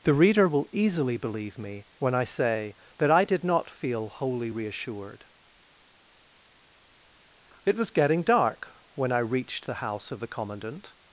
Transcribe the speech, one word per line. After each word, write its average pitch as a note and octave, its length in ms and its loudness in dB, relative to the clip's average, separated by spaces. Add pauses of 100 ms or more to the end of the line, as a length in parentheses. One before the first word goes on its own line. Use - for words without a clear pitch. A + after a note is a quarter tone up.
The D#3 100 4
reader F#3+ 340 6
will D3 240 0
easily E3 460 0
believe G#2+ 420 -6
me G2+ 260 -10 (140)
when B2+ 160 0
I B2+ 80 2
say A2 520 -2 (220)
that D3 140 4
I F3 120 6
did F#3+ 200 0
not F3 260 0
feel A2+ 400 -4
wholly B2 400 -4
reassured. G#2+ 800 -8 (2500)
It G3+ 120 2
was A3+ 140 -2
getting D#3+ 320 2
dark D3 460 2 (260)
when B2+ 160 0
I B2 80 2
reached A#2+ 480 -2
the A#2+ 80 -6
house G#2+ 360 -6
of G#2+ 100 -10
the A2+ 60 -8
Commandant. A2 680 -10 (200)